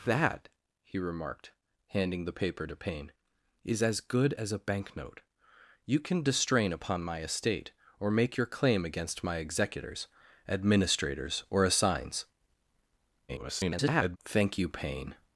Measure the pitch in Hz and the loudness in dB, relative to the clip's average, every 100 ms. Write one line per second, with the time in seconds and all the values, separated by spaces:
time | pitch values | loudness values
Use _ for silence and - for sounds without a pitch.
0 | 117 117 160 - - _ _ _ _ 98 | 2 2 2 -2 -16 _ _ _ _ -4
1 | 90 85 76 - - _ _ _ _ 101 | -4 -4 -6 -8 -16 _ _ _ _ 0
2 | 92 90 85 - 92 - 80 76 - 76 | 0 0 -4 -2 -4 -2 -8 -6 -8 -8
3 | - _ _ _ _ _ - 113 113 104 | -10 _ _ _ _ _ -4 0 2 0
4 | _ 123 139 127 107 104 - 101 98 - | _ 2 2 0 -4 -4 -2 -2 -4 -10
5 | 67 - _ _ _ - - _ - 147 | -12 -16 _ _ _ -20 -20 _ -2 -2
6 | - 180 139 131 - 127 101 82 - 90 | 0 0 2 0 2 4 2 -2 -2 -4
7 | 85 82 80 - 117 95 - _ _ _ | -2 -6 -6 -2 -2 -2 -6 _ _ _
8 | 104 107 127 - 120 - 135 101 82 80 | 0 2 2 0 -2 2 4 4 0 -4
9 | 82 - 90 82 78 82 104 - - - | -6 -4 -4 -4 -4 0 0 -2 -10 -10
10 | - _ - - - 95 101 104 90 - | -12 _ -20 -18 -4 2 6 6 6 2
11 | 71 69 69 - - 98 95 - 98 76 | 0 -2 -6 -6 0 4 4 6 4 2
12 | - - - _ _ _ _ _ _ _ | -4 -8 -10 _ _ _ _ _ _ _
13 | _ _ - 64 64 - 92 85 135 156 | _ _ -12 -10 -6 -2 0 2 2 4
14 | 92 87 - 107 101 - 87 - 80 71 | 2 -2 -2 2 2 0 -2 -2 -4 -4
15 | 64 - _ | -8 -12 _